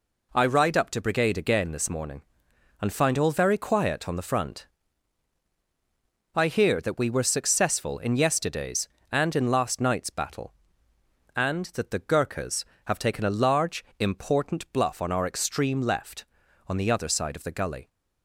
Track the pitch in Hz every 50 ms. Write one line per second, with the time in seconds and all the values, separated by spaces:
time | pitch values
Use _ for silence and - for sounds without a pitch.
0 | _ _ _ _ _ _ - 123 123 127 127 147 151 165 160 170 - - - 117
1 | - 113 101 127 120 110 98 95 82 - 113 107 90 85 78 73 - - 85 78
2 | 78 73 69 71 _ _ _ _ _ _ _ _ _ _ _ _ 104 101 - -
3 | 143 135 127 139 151 160 151 - 180 190 208 208 - - 226 208 170 95 76 -
4 | - - 87 90 90 - 131 113 82 67 - - - _ _ _ _ _ _ _
5 | _ _ _ _ _ _ _ _ _ _ _ _ _ _ _ _ _ _ _ _
6 | _ _ _ _ _ _ _ 160 160 165 - 214 208 175 110 85 - 110 95 -
7 | 123 120 113 131 123 - - 143 - - - - 196 165 - - - - 71 -
8 | - 120 120 123 151 160 - - - 90 78 80 69 65 62 - - _ _ _
9 | _ _ - 135 156 165 160 147 127 120 127 127 127 110 - - 123 127 120 -
10 | - - _ - 73 - - - - - _ _ _ _ _ _ _ _ _ _
11 | _ _ _ _ _ _ _ 123 127 135 151 170 180 - - - 110 _ - 92
12 | _ - 160 151 135 - - - 65 64 - - - _ _ _ _ - 104 -
13 | - 117 104 - 110 101 101 104 120 131 139 147 165 170 - - - _ _ _
14 | 107 101 92 _ - - 147 143 143 - 170 156 - _ - 135 110 76 - -
15 | 90 87 90 92 92 90 - - - - - - 143 135 135 135 127 117 101 -
16 | - - - - - _ _ _ _ _ _ _ _ - 92 95 98 110 117 110
17 | 82 78 - - 82 76 71 - - - - - 98 90 71 65 - _ _ _
18 | _ _ _ _